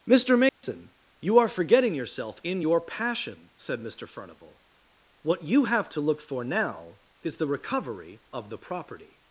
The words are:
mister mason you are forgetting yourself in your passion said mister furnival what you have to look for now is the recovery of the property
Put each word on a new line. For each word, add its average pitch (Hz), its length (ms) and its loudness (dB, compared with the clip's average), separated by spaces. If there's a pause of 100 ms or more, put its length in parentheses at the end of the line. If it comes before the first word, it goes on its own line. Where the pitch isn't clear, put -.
mister 247 280 6
mason - 600 0 (240)
you 220 180 4
are 233 100 6
forgetting 196 460 4
yourself 120 480 -6
in 180 200 -2
your 165 200 2
passion 170 760 -6
said 120 240 -6
mister 110 260 -10
furnival 85 540 -18 (640)
what 175 200 0
you 226 220 4
have 214 240 0
to 151 120 -4
look 151 200 0
for 127 240 -6
now 120 540 -4 (220)
is 151 180 -6
the 156 100 -2
recovery 123 840 -6
of 110 200 -10
the 110 80 -10
property - 640 -12 (100)